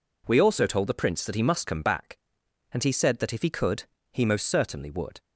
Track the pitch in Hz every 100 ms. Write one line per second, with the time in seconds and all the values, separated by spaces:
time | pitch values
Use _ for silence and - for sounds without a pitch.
0 | _ _ - 120 214 - 110 101 98 -
1 | 110 85 - 104 120 170 - 80 78 82
2 | _ - _ _ _ _ _ 127 139 127
3 | 151 120 110 117 170 - 95 101 - _
4 | _ - 113 107 - 170 - 71 73 82
5 | 78 - _